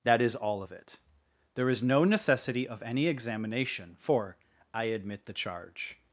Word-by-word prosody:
That 120 0 +6
is 120 -1 +3
all 105 -2 -2
of 95 - -12
it. - - -16 0.6
There 125 0 +2
is 125 -1 +1
no 135 +5 +6
necessity 130 - +3
of 115 -2 -11
any 130 +7 +1
examination, 115 - -2
for - - 0 0.4
I 115 0 -1
admit 105 -2 -4
the - - -12
charge." - - -6
120 Hz, 165 wpm, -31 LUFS, 110-130 Hz, 0.6 s, That